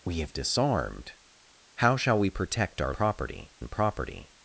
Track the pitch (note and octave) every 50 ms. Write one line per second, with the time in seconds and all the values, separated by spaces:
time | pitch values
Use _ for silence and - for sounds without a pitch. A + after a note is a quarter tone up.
0 | _ F#2 E2+ D#2+ D#2 C#2 - C#2 C2 - - A#2+ B2+ C#3+ A#2+ E2+ A#1+ G#1 G1+ G1+
1 | - - - - - - - - - - - - - - - - A#2+ A#2+ C3 B2+
2 | - B2+ A2+ G#2 G2+ F#2+ - - F#2 - - - G#2 - - - D2 C2 C#2 -
3 | G#2 G#2+ G2+ - C2 - - - - - - - - - - - G#2+ G#2+ - -
4 | C2 - - F2+ D2+ - - -